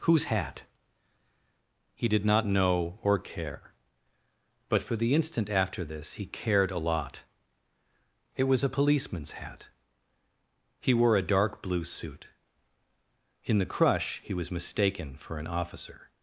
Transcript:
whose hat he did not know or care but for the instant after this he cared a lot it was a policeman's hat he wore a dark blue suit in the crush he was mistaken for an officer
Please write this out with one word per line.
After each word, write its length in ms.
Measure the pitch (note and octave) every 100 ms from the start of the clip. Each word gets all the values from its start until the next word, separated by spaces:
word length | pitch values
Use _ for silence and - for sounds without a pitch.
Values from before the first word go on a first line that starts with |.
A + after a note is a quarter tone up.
whose 200 | - E3
hat 380 | - A2 E2 - - _ _ _ _ _ _ _ _ _ _ _ _
he 140 | _ A#2
did 180 | G#2
not 220 | G#2 G#2+ G#2
know 500 | G2 F#2 F2+ E2+ F#2
or 160 | G2+ G2+
care 540 | - - D#2 C#2+ - _ _ _ _ _ _ _ _ _ _
but 140 | G#2
for 140 | -
the 180 | A2 A#2
instant 340 | D3 - - G2+
after 380 | G2+ F#2+ -
this 280 | D#2+ D#2 -
he 120 | -
cared 460 | G2 - A#2 G2+ F#2+
a 80 | F2+
lot 420 | E2 D#2+ C#2 - - _ _ _ _ _ _ _ _ _ _
it 100 | -
was 180 | C3+ C3
a 60 | C3+
policeman's 640 | - C#3+ D3 - E2+ C#2+
hat 340 | - - - - _ _ _ _ _ _ _ _ _ _ _
he 160 | -
wore 220 | A#2+ A#2+ G#2
a 100 | E2+
dark 340 | G2 G#2 -
blue 220 | F#2 F2+
suit 460 | E2 - D#2+ C#2 - _ _ _ _ _ _ _ _ _ _ _
in 160 | - G#2
the 120 | F#2
crush 520 | - D#3+ F#2 - -
he 100 | -
was 200 | F2+ E2
mistaken 640 | F2 - - G2+ - D2 C2+
for 200 | - D#2+
an 120 | D#2+
officer 600 | F2 E2+ - - - - _